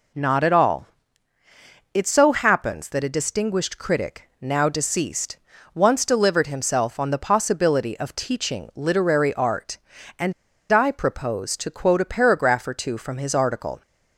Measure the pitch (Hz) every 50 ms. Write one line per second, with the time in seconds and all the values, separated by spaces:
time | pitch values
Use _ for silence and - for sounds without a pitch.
0 | _ _ _ 143 143 135 135 139 151 170 170 170 151 110 80 67 - _ _ _
1 | _ _ _ _ _ _ _ _ _ _ _ - - - - _ _ _ _ 196
2 | 190 - - 285 285 302 262 - - 220 196 - - 110 92 80 - - - 139
3 | 139 139 135 156 - - _ 208 214 220 190 190 170 - - _ - - 175 135
4 | 95 - _ - _ _ _ _ 131 131 139 143 147 151 151 156 139 - - 190
5 | 151 92 - - - - - _ _ _ - - - _ _ 165 190 220 269 262
6 | - - 254 226 202 196 170 170 151 143 139 135 127 - 139 127 113 117 - -
7 | 139 139 143 139 - - 202 220 - - 202 156 180 165 147 135 120 117 107 -
8 | 131 131 - - - - 254 233 - - 135 98 80 - _ - 143 160 180 196
9 | 185 175 156 147 147 143 - - 127 120 107 - _ - - _ _ _ - -
10 | - - - - 175 185 180 _ _ _ _ _ _ _ 220 214 254 277 269 -
11 | - 135 - - 147 123 113 98 98 - - - - 156 _ - - 185 180 180
12 | 180 _ - - 247 247 202 147 143 127 123 123 - 131 127 - - 135 117 113
13 | - - 131 127 139 139 143 139 131 123 117 - - 80 62 - _ _ _ _
14 | _ _ _